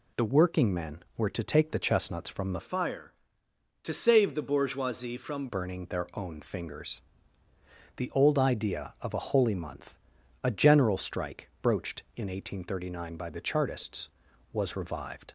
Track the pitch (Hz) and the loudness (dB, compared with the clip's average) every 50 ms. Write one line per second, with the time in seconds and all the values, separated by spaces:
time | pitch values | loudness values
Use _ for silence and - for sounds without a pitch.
0 | _ _ _ - 117 107 127 147 170 170 - 170 127 104 92 87 80 78 73 82 | _ _ _ -2 -2 4 6 4 4 6 4 2 4 4 2 0 -2 -6 -10 -12
1 | - _ _ - 113 98 - - 107 - - 151 151 156 - 101 - - 113 95 | -16 _ _ -2 -2 0 0 -2 -2 4 4 2 2 4 -2 -4 0 2 2 2
2 | - - 87 85 - - - - 95 95 90 87 - - - 185 180 143 104 85 | 2 0 -4 -6 -6 -6 -6 -4 -4 -2 -4 -4 -6 -6 -4 -4 -4 -4 -6 -8
3 | 76 76 _ _ _ _ _ _ _ _ _ _ _ _ _ _ - - 160 - | -12 -20 _ _ _ _ _ _ _ _ _ _ _ _ _ _ -6 -4 -2 2
4 | - 233 233 220 208 160 131 151 135 127 143 143 139 131 - 135 131 127 117 101 | 4 6 6 6 6 4 0 -4 -2 0 2 2 2 0 -2 -2 -4 -4 -4 -4
5 | 127 120 123 123 - - 147 143 139 123 - 95 90 90 92 92 90 - 95 90 | -6 -6 -8 -8 -8 -8 -6 -6 -6 -4 -4 -4 -4 -4 -6 -8 -6 -4 -4 -4
6 | 87 - - 107 98 87 80 76 - - - 92 87 78 76 73 78 - - - | -4 -4 -6 -6 -6 -6 -8 -10 -10 -8 -6 -6 -6 -6 -8 -10 -8 -8 -10 -10
7 | _ _ _ _ _ _ _ _ _ _ _ _ _ _ - - - - _ - | _ _ _ _ _ _ _ _ _ _ _ _ _ _ -20 -20 -20 -20 _ -6
8 | 123 120 - 139 139 151 147 147 131 135 123 107 110 104 90 76 73 - - _ | -6 -2 2 4 4 6 6 4 2 2 2 2 0 -2 -2 -2 -6 -10 -12 _
9 | - 110 - 90 - - - 135 127 117 101 92 82 71 71 - - - - _ | -6 -4 -4 -4 -4 2 2 4 4 4 2 -2 -4 -6 -10 -14 -18 -20 -20 _
10 | _ _ _ _ _ _ _ _ - 127 101 - - 147 151 147 131 110 98 90 | _ _ _ _ _ _ _ _ -4 -4 -2 6 8 8 8 8 6 4 2 2
11 | - - - 92 80 71 69 - - _ _ _ - 120 110 90 - - - - | 0 -2 -2 -4 -6 -6 -8 -14 -18 _ _ _ 2 2 2 2 -2 -6 -8 -10
12 | - _ _ - 110 95 92 98 - - 101 95 87 - 101 92 87 90 90 87 | -14 _ _ -6 -6 -4 -4 -6 -6 -6 -6 -6 -6 -4 -6 -4 -4 -6 -6 -6
13 | 85 82 82 82 87 85 78 85 - - - 151 147 90 71 - - - - - | -6 -8 -6 -8 -8 -6 -8 -6 -6 -2 0 0 0 0 -2 -4 -6 -4 -4 -6
14 | - - _ _ _ _ _ _ _ _ - 110 101 95 - 98 87 - 85 76 | -6 -6 _ _ _ _ _ _ _ _ -4 -2 -2 0 -2 -4 -6 -6 -6 -6
15 | 67 - - - - - | -6 -10 -12 -14 -14 -20